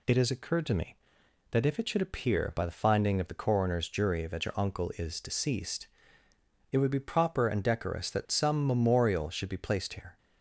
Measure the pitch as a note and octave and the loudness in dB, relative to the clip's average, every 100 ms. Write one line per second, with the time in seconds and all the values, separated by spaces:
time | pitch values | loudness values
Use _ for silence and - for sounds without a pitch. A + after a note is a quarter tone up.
0 | - B2 B2 B2 - E3+ D#3 G2 D#2+ - | 2 2 2 -2 -2 -2 0 -2 -2 -10
1 | _ _ _ _ _ A#2 C#3 D3 A3 G3+ | _ _ _ _ _ 0 0 -2 -4 -2
2 | F#3 - - F2+ - E2 F2 - A2 G#2+ | -2 -2 0 2 0 -2 -4 0 2 4
3 | G#2 G2 F2+ - - G#2 F#2 E2+ D#2+ - | 4 2 -2 -4 2 2 2 0 -2 0
4 | G2+ E2 E2 F2 - - G2 - F2 - | 0 0 -2 -4 -4 -2 -2 -2 -4 -4
5 | E2 - - - - B2 - - - _ | -6 -6 -8 -4 -2 -4 -6 -10 -12 _
6 | _ - _ _ _ _ _ C3+ C3+ C3+ | _ -20 _ _ _ _ _ 0 2 0
7 | - E3 E3 - A#2 G#2 G2 A2+ F#2 E2+ | 0 0 2 2 2 2 0 0 -2 -6
8 | - - - - D3+ D3+ C#3 B2 A#2 B2 | -4 -4 -2 0 0 2 2 2 4 4
9 | A#2 F2 D#2 - G2 F#2 - G2+ - - | 4 2 -2 -6 -6 -6 -2 -2 -2 -12
10 | - _ _ _ | -14 _ _ _